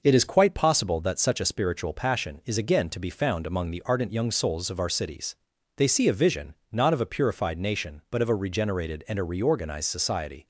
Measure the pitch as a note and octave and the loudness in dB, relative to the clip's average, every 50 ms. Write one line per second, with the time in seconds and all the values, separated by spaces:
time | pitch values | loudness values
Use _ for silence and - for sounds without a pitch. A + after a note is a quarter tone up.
0 | - D3 C3 B2 - - - F#3+ G3 G3 - - - D#3+ D#3 - A#2 F2+ E2+ E2 | 8 8 6 6 4 6 6 6 6 6 4 2 2 4 4 2 0 0 -2 0
1 | E2 F#2 F2+ - - C3 A#2+ - G2+ - - - G#2 F2+ E2+ - - E2 D2+ - | 0 -2 -2 0 0 0 0 0 -2 -4 -2 0 0 0 0 -2 -4 -6 -4 -2
2 | - C3 B2+ A2+ - E2 D2 - _ - A2 A2+ G#2 A2+ F#3 D#3+ F#2+ D#2+ - F2+ | -2 0 0 0 -4 -8 -10 -10 _ -4 -2 -2 0 2 2 2 2 -2 -6 -6
3 | F#2+ F2+ - - D3 C#3 G2+ E2 E2 E2 F2 F#2 F2 F2 E2+ F2 - - B2+ B2 | -6 -6 -4 -2 0 0 0 -2 -2 -2 -2 -2 -2 -2 -6 -6 -2 -2 0 0
4 | B2 F2+ A2 A2+ A#2 A#2 - - - G#2 D#2+ E2 F2+ - F#2+ F2 F2+ F2 - - | -2 -2 -2 -2 -2 -2 -2 0 0 0 -2 -2 -4 -6 -4 -4 -2 -2 -2 -4
5 | G2+ D#2 C#2+ - - - - _ _ _ _ _ _ _ _ - C#3 C3+ - - | -4 -6 -6 -10 -10 -12 -12 _ _ _ _ _ _ _ _ 0 0 2 2 2
6 | B3+ F3+ G#2+ F#2 D3+ F#3 - D2 D2 D2 - _ _ _ A2 A2 B2+ D#3 E3 B2+ | 2 2 2 4 2 2 2 0 -8 -12 -16 _ _ _ -2 0 2 2 2 2
7 | A2+ - - - C#3+ A#2 - - G2+ E2+ E2 E2+ F#2 G#2 G#2 - - E2 D2 D2+ | -2 -4 0 0 0 0 2 0 -2 -2 -2 -2 -2 -2 -2 -2 -4 -8 -10 -14
8 | _ _ - A#2 A#2+ A2+ A#2 G2 G2 F#2+ F2+ A2 G#2+ G#2+ F#2+ F2+ E2 D#2+ D#2+ D2+ | _ _ 0 0 2 2 2 0 0 -2 0 0 0 0 0 -2 -2 -4 -6 -8
9 | - - G#2+ G2 F#2 E2+ F2 F#2 G#2+ C#3 D#3+ A2+ E2 D#2 D2 D2+ D2 - - F2 | -6 -6 -4 -4 -2 -2 -2 0 2 2 2 0 -2 -6 -6 -6 -6 -6 -4 -4
10 | - - G#2 F2 D#2 D2 C#2 C2 - | -2 -2 -2 -2 -4 -6 -10 -12 -14